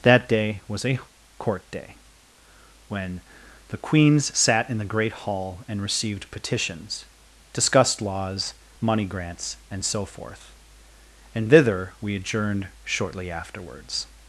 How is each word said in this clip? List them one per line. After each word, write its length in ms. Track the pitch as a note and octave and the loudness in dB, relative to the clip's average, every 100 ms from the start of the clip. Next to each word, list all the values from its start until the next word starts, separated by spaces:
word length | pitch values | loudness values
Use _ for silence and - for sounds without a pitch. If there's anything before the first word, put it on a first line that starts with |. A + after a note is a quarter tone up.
That 240 | B2 B2 - | 8 6 6
day 340 | A2 G#2+ G#2 - | 0 0 -4 -8
was 200 | G#2 B2 | -4 -2
a 120 | C3 - _ _ - | -4 -6 _ _ -6
Court 260 | - F#2 - | -4 -4 -6
day, 260 | F2+ - - - - - _ - - - - - | -12 -12 -20 -20 -20 -20 _ -20 -20 -20 -20 -8
when 320 | G2+ F#2 F2+ - - - - - | -6 -6 -8 -14 -20 -20 -20 -12
the 100 | - | -10
Queens 540 | - D#3 D3+ D3 - | 2 6 8 6 2
sat 340 | - - A2+ A#2 | 2 4 4 2
in 80 | A2 | -4
the 60 | |
great 280 | G2+ A2 A2 | -2 0 0
hall 480 | - - G2 F#2+ F2+ - | -2 -4 -4 -4 -10 -8
and 120 | G#2 | -4
received 500 | G2+ - A2 G2 - | -2 -2 -2 -6 -8
petitions, 760 | G#2+ - A#2+ - E2+ G#2+ - - - - - - | -12 -4 -4 -4 -8 -10 -12 -12 -20 -20 -20 -10
discussed 500 | - - C3+ B2 - | -2 4 6 4 0
laws, 520 | G#2 F#2+ F#2+ F#2+ - - - - | -4 -4 -4 -6 -8 -10 -20 -4
money 240 | A2+ A2 | 0 0
grants, 540 | G2 F#2+ F2 E2+ - - - | 0 -6 -8 -10 -10 -12 -10
and 140 | G2 | -6
so 220 | - G#2+ | -4 -4
forth, 480 | F#2+ - F#2+ - - - - - - - - - - | -6 -10 -14 -16 -20 -20 -20 -20 -20 -20 -20 -20 -10
and 160 | A#2 A2 | -6 8
thither 420 | D#3 B2+ F#2 F#2 - | 8 8 0 -4 -8
we 140 | G#2 | -6
adjourned 520 | G2+ F#2+ G#2+ G#2 G2+ F#2+ - | -4 -2 -2 -2 -2 -6 -12
shortly 440 | - - F#2+ F#2+ F2+ | -8 -4 -4 -6 -8
afterwards. 760 | E2 - G#2+ F2 - - - - - | -8 -10 -14 -14 -16 -10 -10 -10 -16